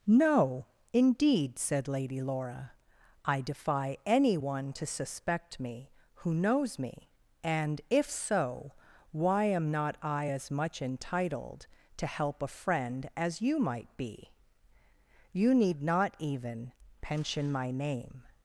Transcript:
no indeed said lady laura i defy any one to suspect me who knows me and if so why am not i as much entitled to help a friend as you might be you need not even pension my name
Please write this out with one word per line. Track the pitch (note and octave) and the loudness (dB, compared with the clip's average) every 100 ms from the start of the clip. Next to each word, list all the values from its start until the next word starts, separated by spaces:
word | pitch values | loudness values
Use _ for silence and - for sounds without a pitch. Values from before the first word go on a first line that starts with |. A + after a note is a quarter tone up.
| - | 6
no | A#3 D#4 C#4+ C3+ C3 - _ _ | 6 8 6 4 0 -10 _ _
indeed | A#3+ C4 A#3+ D4+ A3 C3+ - | 4 4 6 4 4 2 -4
said | - C#3+ C3 | -2 0 0
lady | C3+ C3 C3 | -4 -4 -4
laura | C3 C3 B2+ B2+ C3 - _ _ - _ - | -4 -4 -6 -10 -14 -18 _ _ -20 _ -2
i | C#3 | -2
defy | C3 C#3+ - C#3 C3+ C#3 - | -2 -4 -2 0 -2 -4 2
any | B3 C#4 F3 | 4 6 4
one | C3+ C3+ C#3 | 0 -4 -6
to | - D3 | -6 -8
suspect | - C3+ - - E3+ _ - | -6 -8 -6 -2 -4 _ -10
me | B2 A#2 C3+ - _ _ | -8 -8 -16 -20 _ _
who | F3 | -2
knows | D#3+ G3 C4+ C4+ - | 0 2 2 0 -4
me | B2 - _ _ _ _ | -8 -8 _ _ _ _
and | E3 D#3+ D3+ D3+ - | -2 0 0 -4 2
if | C4+ C#4+ | 2 2
so | - - G3+ C3 A#2+ C#3 - - - _ | -6 0 0 0 -4 -12 -18 -20 -20 _
why | D#3 F3 G3 G#3+ | 0 2 4 2
am | F#3 D#3 | 2 0
not | D3+ D3+ - | 0 -2 -4
i | D3+ D3 D3 | -4 -2 -2
as | C3+ - | -4 -4
much | C#3+ E3 - | -4 -4 -4
entitled | C3 C3 - F3+ F3+ C3 - - - - _ - | -6 -6 -4 -2 -2 -4 -8 -14 -18 -20 _ -8
to | D#3+ | -6
help | - D3 - | -2 -4 -2
a | C#3 | -8
friend | - - D#3+ B2 C3 - - | -6 -2 0 -2 -6 -8 -4
as | E3+ E3 | -4 -2
you | A#3 D#4 | -2 0
might | F3 A#2+ - - | 0 -2 -10 -8
be | A#2+ - - _ _ _ _ _ _ _ _ _ _ | -8 -8 -20 _ _ _ _ _ _ _ _ _ _
you | F3+ A3+ | 2 4
need | C4 G3 D3+ | 6 4 2
not | D3 E3+ G3+ - | 0 2 0 -2
even | D3+ C#3 A#2+ A#2 C3 _ - - | -4 -4 -4 -8 -10 _ -20 -14
pension | - D3+ D3+ D#3 C#3+ | -6 -4 -2 -2 -2
my | C3+ B2+ | -2 -2
name | C3 D3 B2+ - C3 - _ | -2 -2 -4 -6 -16 -20 _